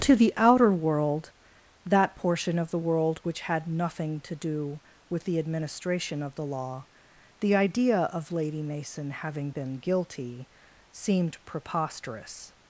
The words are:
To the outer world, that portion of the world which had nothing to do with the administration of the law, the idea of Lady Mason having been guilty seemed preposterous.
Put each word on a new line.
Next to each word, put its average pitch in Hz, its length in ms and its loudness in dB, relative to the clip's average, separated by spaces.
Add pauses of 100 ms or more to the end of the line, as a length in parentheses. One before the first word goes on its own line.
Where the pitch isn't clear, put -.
To 277 140 8
the 220 200 6
outer 226 380 6
world, 156 560 0 (560)
that 196 300 4
portion 170 420 0
of 165 140 -2
the 175 80 -2
world 160 460 2
which 170 180 -4
had 160 260 -2
nothing 160 540 -4
to - 120 -10
do 147 460 -4 (300)
with 170 160 -4
the 170 120 0
administration 160 840 -4
of 139 120 -10
the 151 100 -6
law, 131 400 -8 (560)
the 202 120 4
idea 202 600 4
of 165 180 -6
Lady 156 320 -2
Mason 147 460 -6
having 143 420 -6
been 135 300 -6
guilty 127 680 -4 (440)
seemed 180 540 0
preposterous. - 1040 -6 (180)